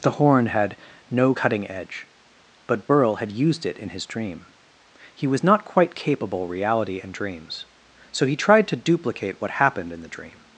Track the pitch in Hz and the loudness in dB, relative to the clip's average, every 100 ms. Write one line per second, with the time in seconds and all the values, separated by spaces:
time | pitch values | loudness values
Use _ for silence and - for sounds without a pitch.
0 | 143 - 147 135 117 110 101 - - - | 0 4 4 6 4 0 -2 -4 -20 -20
1 | _ 123 131 131 123 110 98 95 85 - | _ 2 2 2 0 0 -4 -10 -12 -14
2 | - _ _ _ _ _ - 113 - 143 | -16 _ _ _ _ _ -4 -4 2 4
3 | 120 101 110 104 156 147 92 - 104 92 | 4 0 -6 0 0 0 -4 -8 -12 -10
4 | - 117 107 82 87 _ _ _ _ _ | -10 -8 -8 -10 -18 _ _ _ _ _
5 | - - 139 135 170 208 - - 175 - | -20 -6 -2 2 4 2 2 2 2 0
6 | - 139 107 95 90 90 101 113 98 92 | -4 -2 -4 -6 -6 -4 0 0 0 -6
7 | 95 92 101 85 80 - - _ _ _ | -10 -8 -8 -8 -14 -14 -16 _ _ _
8 | - - 135 147 - 214 - 131 135 165 | -12 -2 -2 0 6 6 6 -2 2 2
9 | 123 - 101 92 101 - 139 - 85 85 | 0 -4 -6 -6 -6 2 2 2 -10 -12
10 | 80 - 80 - - | -14 -16 -16 -20 -20